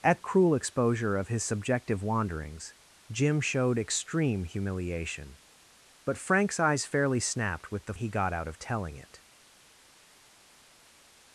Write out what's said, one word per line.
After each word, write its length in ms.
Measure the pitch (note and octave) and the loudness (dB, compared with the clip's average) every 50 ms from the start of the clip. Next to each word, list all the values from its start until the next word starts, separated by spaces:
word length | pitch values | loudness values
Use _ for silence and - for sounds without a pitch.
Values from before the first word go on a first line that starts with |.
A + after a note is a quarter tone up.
| - | 6
At 200 | D#3+ F3 - | 4 4 4
cruel 360 | - - - F#3+ F#3 E3+ D3+ | 0 2 4 6 6 8 6
exposure 600 | A#2+ - - - C3+ A#2+ A#2 A#2+ A2 A#2 G#2+ G2 | 4 2 0 0 2 4 4 2 2 0 0 0
of 120 | G2 F#2 | 0 0
his 160 | - A#2+ A2+ - | 0 -2 -2 -2
subjective 580 | - A2+ G#2 G2+ - B2 B2 - - A2 F#2 | -2 -4 -2 0 0 -2 0 0 -2 -2 -2
wanderings, 720 | G2+ G#2 A2 A2+ A2 G2 E2 D#2 D2+ D2+ D#2 D#2+ - - - - - - - - - - | 0 0 0 0 0 -2 -4 -6 -8 -8 -12 -14 -16 -16 -18 -20 -20 -20 -20 -20 -16 -10
Jim 280 | A2 A2+ C#3 D3 D3+ D3+ | -2 0 2 2 2 2
showed 380 | C3+ - - C3+ B2+ B2+ B2 | 0 0 0 2 2 2 2
extreme 680 | A2+ G#2+ - - - - - - E3 D#3+ C3+ A2 G2 F2+ | 0 0 -2 -4 -4 -4 -2 -2 0 2 2 0 0 -2
humiliation; 920 | E2 - G2+ G2 G2 F#2+ F#2 F2+ F2 F2 E2 E2 D#2 - - D2 C#2 C2 - - - - - - - - - - - - - - | -4 -4 -4 -4 -2 -2 -4 -4 -4 -4 -4 -4 -6 -8 -10 -12 -16 -18 -20 -20 -20 -20 -20 -20 -20 -20 -20 -20 -20 -20 -6 -4
but 140 | - C3 | -4 -4
Frank's 420 | - - - F#3+ G3 G#3 G3 - - | -4 0 2 4 4 4 2 0 2
eyes 280 | E3 D#3 D3 C3+ - | 2 2 2 2 -2
fairly 320 | - - C#3+ C#3+ C#3 C3 A#2+ | -2 0 2 2 2 2 0
snapped 520 | - - - B2+ A2+ G2 F2 D#2+ - - | 0 -2 -2 -2 -2 -2 -2 -4 -8 -8
with 140 | G#2 G2 - | -8 -8 -8
the 80 | - | -8
he 160 | G2 - A#2+ A2 | -8 -6 -6 -4
got 240 | G2+ G#2+ F#2+ F#2 | -2 0 0 0
out 160 | E2+ E2+ E2 D#2+ | -2 -2 -4 -6
of 100 | D#2 - | -10 -12
telling 380 | - - B2 A2 F#2+ D#2 D2 | -8 -4 -4 -4 -4 -6 -8
it. 240 | C#2 C2+ - - - - - - - - - - - - - - - - - - - - - - - - - - - - - - - - - - - - - - - - - - - - - | -12 -18 -20 -20 -20 -20 -20 -20 -20 -20 -20 -20 -20 -20 -20 -20 -20 -20 -20 -20 -20 -20 -20 -20 -20 -20 -20 -20 -20 -20 -20 -20 -20 -20 -20 -20 -20 -20 -20 -20 -20 -20 -20 -20 -20 -20 -20